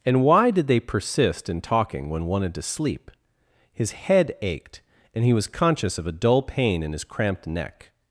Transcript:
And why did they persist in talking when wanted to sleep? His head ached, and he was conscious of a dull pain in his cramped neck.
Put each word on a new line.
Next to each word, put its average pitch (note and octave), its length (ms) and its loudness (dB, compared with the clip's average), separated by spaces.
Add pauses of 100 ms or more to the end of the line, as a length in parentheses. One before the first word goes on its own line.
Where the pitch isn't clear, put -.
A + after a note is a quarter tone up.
And B2+ 180 2
why F#3+ 280 4
did F3+ 160 0
they B2 120 4
persist - 680 -2
in E2+ 120 -4
talking D2+ 480 -2
when D#2+ 160 -4
wanted F#2 300 -2
to D#2+ 60 -8
sleep? - 500 -6 (600)
His A2+ 200 -4
head F#3 500 2
ached, - 400 -6 (320)
and A2+ 100 0
he A#2+ 100 6
was G#2+ 140 2
conscious D#3+ 500 0
of E2 100 -6
a F2 40 -4
dull A#2 300 2
pain A2 420 -2
in D2+ 100 -4
his D#2 100 -8
cramped G2+ 420 -4
neck. - 460 -8 (180)